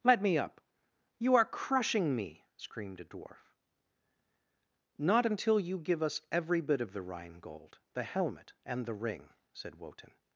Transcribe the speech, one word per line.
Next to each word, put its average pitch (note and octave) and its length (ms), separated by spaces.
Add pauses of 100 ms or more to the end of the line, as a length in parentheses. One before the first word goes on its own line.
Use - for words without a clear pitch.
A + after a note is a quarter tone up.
"Let A#3+ 180
me F#3+ 160
up! - 240 (580)
You B3+ 160
are A#3 100
crushing G#3 680
me!" F2+ 300 (120)
screamed G2 420
a F2 60
dwarf. - 480 (1400)
"Not G#3 280
until G#3+ 340
you F#3 180
give D#3+ 240
us D#3 200 (100)
every E3+ 300
bit C#3+ 200
of G2+ 120
the G2+ 80
Rhine F2 380
Gold, D#2+ 400 (140)
the B2 100
helmet B2+ 500 (120)
and B2+ 200
the A#2 80
Ring," G2+ 360 (240)
said - 220
Wotan. D#2+ 380 (220)